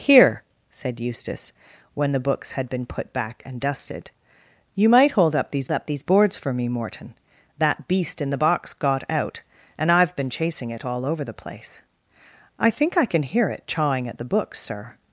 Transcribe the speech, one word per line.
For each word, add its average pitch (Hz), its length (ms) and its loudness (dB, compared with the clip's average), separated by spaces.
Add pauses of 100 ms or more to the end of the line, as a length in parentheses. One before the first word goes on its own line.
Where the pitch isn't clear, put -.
"Here," 175 400 8 (300)
said 120 280 -6
Eustace, - 540 -6 (400)
when 143 180 0
the 139 80 0
books 127 340 -2
had 131 180 -4
been 123 160 -4
put - 260 -8
back 117 320 -6
and 123 160 -8
dusted, - 480 -6 (640)
"you 208 160 4
might 262 220 6
hold 160 240 4
up 135 160 -2
these 135 200 -2
up - 160 -2
these 143 160 -4
boards 196 340 4
for - 180 -4
me, 123 140 -2
Morton. 113 480 -6 (440)
That 151 280 0
beast 185 340 0
in 139 100 -2
the 139 120 0
box 165 320 0
got 135 340 0
out, - 360 -2 (340)
and 160 140 0
I've 175 240 4
been 131 160 -2
chasing 160 400 -4
it 117 120 -10
all 127 220 -4
over 156 180 -4
the 113 140 -8
place." - 460 -12 (760)
"I 220 140 2
think 339 260 0
I 285 80 4
can 156 160 0
hear 185 260 0
it - 200 -8
chawing 135 400 -2
at - 100 -10
the 127 60 -8
books, 175 360 -2
sir. 107 360 -8 (160)